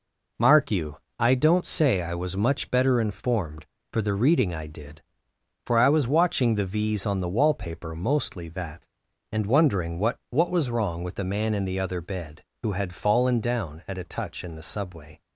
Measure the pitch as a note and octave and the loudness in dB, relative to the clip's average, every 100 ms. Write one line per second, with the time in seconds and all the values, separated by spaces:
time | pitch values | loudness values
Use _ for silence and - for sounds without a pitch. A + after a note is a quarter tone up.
0 | _ _ _ - A#2+ D3+ - G2 D#2 D2 | _ _ _ 2 6 6 4 -2 -2 -8
1 | _ - A#2+ C3 D3+ F3+ - - D3 F#2+ | _ -2 0 4 4 2 0 2 2 2
2 | E2+ F2 F2+ F#2 A2+ C#3 - B2+ C3 B2 | -2 -2 -2 0 0 0 -2 0 2 2
3 | A2 - B2 A#2 D#2+ D#2 - _ _ A#2 | 0 -2 0 0 0 -8 -14 _ _ -2
4 | G2+ G2 B2+ D#3+ F#2+ E2 D#2 D2 D2 D2 | 0 2 4 4 2 -2 -6 -10 -12 -14
5 | _ _ _ _ _ _ - A#2+ C3 D#3 | _ _ _ _ _ _ -2 2 4 4
6 | A#2+ D3+ F3 - A#2+ G#2+ F#2+ G#2 G#2+ G#2 | 2 2 2 2 2 2 0 0 0 0
7 | G#2+ G2 F2+ G2+ D3+ D3 F2 E2 E2 E2 | 0 0 0 2 0 0 -6 -6 -8 -4
8 | G2+ D3 - F2+ E2+ F2 D#2+ D#2+ _ _ | 0 0 -2 -6 -8 -6 -8 -10 _ _
9 | _ _ _ A2 G2+ C3+ D#3 G2+ E2+ E2+ | _ _ _ -4 2 4 4 2 -2 0
10 | G#2+ - _ B2+ F3+ F3 B2+ A#2 G2 E2+ | -2 -2 _ 0 0 0 0 0 -2 -2
11 | F2+ - F#2 G2+ A2 G#2 F#2+ F#2 F#2 F2+ | -4 -4 -2 -2 0 0 0 -2 -2 -4
12 | E2 F#2 D#2 D2+ _ _ A2 F2+ F#2+ - | -4 -6 -6 -14 _ _ -4 -2 -4 -2
13 | G#2 A2+ B2+ B2 A#2 A#2+ E2 D#2 - F#2 | 2 2 4 2 0 -2 -4 -8 -8 -8
14 | F2+ - G2 - F2+ D#2 - G#2+ F#2+ F2 | -6 -6 -6 -6 -8 -8 -6 -4 -6 -8
15 | D2+ D2+ _ | -16 -18 _